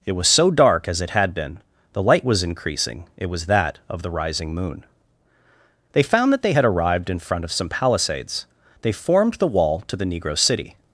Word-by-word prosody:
It 95 - -3
was 90 -1 +1
so 165 +5 +7
dark 165 - +4
as 90 0 -2
it 90 - -6
had 100 -4 +1
been. - - -8 0.3
The - - -3
light - - +4
was 110 -7 +1
increasing, 85 0 -4
it 95 - -6
was 85 -2 -6
that 95 -6 +1
of 90 -2 -9
the 90 - -7
rising 80 0 -4
moon. 90 -4 -7 1.1
They 145 - +4
found 240 - +3
that 275 -3 0
they 210 -4 +1
had 145 -6 +3
arrived 90 -4 +1
in 90 -2 -4
front 85 0 -5
of 85 - -9
some - - -2
palisades. - - -1 0.3
They 110 - -1
formed 195 - +2
the 195 - 0
wall 75 - 0
to - - -7
the 95 - -5
negro 85 -4 -5
city. - - +2
90 Hz, 210 wpm, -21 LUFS, 85-125 Hz, 1.1 s, so